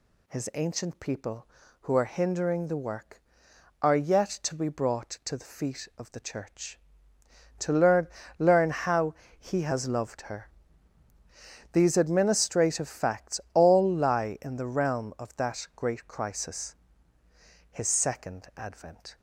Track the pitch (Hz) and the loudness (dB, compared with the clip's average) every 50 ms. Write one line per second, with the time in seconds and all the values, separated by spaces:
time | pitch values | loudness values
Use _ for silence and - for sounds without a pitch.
0 | _ _ _ _ _ _ - 127 120 - - - 156 170 170 - 190 175 160 _ | _ _ _ _ _ _ -10 -8 -8 -6 -4 -4 -4 -4 -4 -6 -8 -8 -10 _
1 | - - 135 - - 120 113 117 - _ _ _ - - _ _ _ - 131 127 | -6 -6 -6 -4 -4 -8 -8 -8 -14 _ _ _ -20 -20 _ _ _ 2 2 2
2 | 120 - - - 180 180 185 175 180 175 175 175 170 156 165 147 131 117 107 110 | 2 2 0 -2 0 0 0 -2 0 -2 -2 -2 -2 -4 -6 -4 -4 -6 -6 -6
3 | - _ - _ _ _ _ _ _ _ _ _ _ _ _ _ - 151 147 147 | -10 _ -20 _ _ _ _ _ _ _ _ _ _ _ _ _ 2 4 4 2
4 | 143 156 185 196 202 196 - - - - 165 156 160 156 147 - 139 123 120 117 | 2 4 2 2 2 0 -6 -8 -8 -10 -6 -4 -4 -6 -2 0 0 0 0 -2
5 | 113 _ - - _ - 147 127 - - - - 151 139 131 - - - _ - | -4 _ -18 -14 _ -8 -8 -8 -10 -16 -8 -6 -6 -6 -6 -8 -14 -16 _ -18
6 | 120 - - 120 _ - - 107 98 - _ - - - - _ _ _ _ _ | -18 -14 -14 -14 _ -10 -10 -10 -12 -12 _ -14 -14 -14 -14 _ _ _ _ _
7 | _ _ _ _ _ _ _ - - - - - - - 151 156 170 180 180 180 | _ _ _ _ _ _ _ -20 -20 -20 -14 -8 -4 0 2 4 6 6 6 4
8 | 165 - - - - - - - 160 170 175 170 165 160 147 - - 180 175 165 | 2 -2 -14 -20 -20 -20 -6 2 4 6 6 6 4 2 0 -4 -2 0 0 2
9 | 160 156 - - - - - _ - - - 185 156 151 135 131 127 131 120 120 | 0 0 -4 -10 -20 -20 -20 _ -10 -4 -2 -2 0 0 -2 -2 -2 -2 -2 -2
10 | 113 - - - - - 104 107 - - _ - _ _ _ _ _ _ _ _ | -2 -4 -8 -18 -14 -12 -12 -12 -12 -18 _ -20 _ _ _ _ _ _ _ _
11 | _ _ _ _ _ _ _ - - - - - - - - 170 175 180 160 180 | _ _ _ _ _ _ _ -20 -20 -20 -20 -20 -20 -2 2 4 4 4 4 2
12 | 160 156 170 185 196 208 214 - - - - 175 165 165 156 - 156 - - - | 2 4 4 2 4 4 2 2 0 0 4 4 4 4 2 -4 -8 -10 -6 -2
13 | - 120 107 - _ - - - - _ _ 165 170 180 185 190 190 190 180 160 | -2 -2 -2 -4 _ -10 -12 -12 -12 _ _ 6 8 8 8 6 6 2 0 2
14 | 143 135 123 117 110 107 - - - 139 131 123 127 123 123 143 143 139 127 117 | 2 2 2 2 0 -4 -6 -8 -10 -10 -8 -6 -6 -4 0 0 0 0 0 -2
15 | 110 107 - - 120 - - - 131 120 113 - - - _ - - 120 117 117 | -6 -8 -10 -12 -14 -14 -6 -4 -4 -4 -4 -8 -14 -14 _ -4 -4 -4 -4 -4
16 | - - - - 110 107 - - - - - - - - - _ _ _ _ _ | -12 -16 -8 -6 -6 -6 -6 -8 -10 -8 -10 -12 -12 -12 -14 _ _ _ _ _
17 | _ _ _ _ _ _ _ _ _ - - _ _ _ _ - 113 - - - | _ _ _ _ _ _ _ _ _ -20 -20 _ _ _ _ -6 -4 -2 0 0
18 | - 135 117 - - 92 92 92 - - _ - 113 104 - - - 82 80 _ | 0 -2 -4 -6 -10 -12 -12 -12 -16 -18 _ -12 -12 -12 -12 -14 -18 -18 -18 _
19 | _ - - _ | _ -20 -18 _